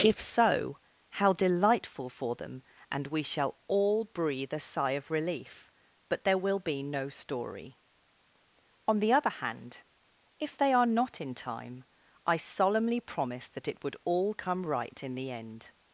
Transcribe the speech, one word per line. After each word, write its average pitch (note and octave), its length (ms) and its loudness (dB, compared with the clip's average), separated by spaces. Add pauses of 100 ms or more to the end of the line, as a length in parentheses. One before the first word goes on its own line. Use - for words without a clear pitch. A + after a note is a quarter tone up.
If G#3+ 160 4
so, E3+ 600 2 (320)
how G3+ 220 4
delightful F#3 760 2
for B2 260 -4
them, C3 280 -10 (280)
and C#3+ 160 -4
we D#3 140 -2
shall C#3+ 360 -2 (100)
all G3+ 380 2
breathe C#3+ 480 -2
a D#3 60 -4
sigh C#3 320 0
of C#3 200 -4
relief, D#3 600 -4 (380)
but - 140 -2
there F#3+ 140 4
will G3 220 0
be D3 220 -4
no C#3 280 -4
story. A#2+ 680 -8 (1080)
On G#3+ 120 4
the G#3+ 140 4
other C#4+ 160 4
hand, A#2+ 540 -8 (560)
if - 180 -6
they C#4 160 4
are B3 140 6
not A#3 340 0
in C3 140 -6
time, A#2+ 480 -8 (420)
I E3+ 120 4
solemnly A3 640 2
promise B2 500 -4
that - 180 -6
it - 160 -6
would C#3 200 -4
all F3+ 300 2
come F#3 320 -2
right C#3 400 -4
in C3 120 -6
the C3 140 -4
end. A2+ 420 -12 (220)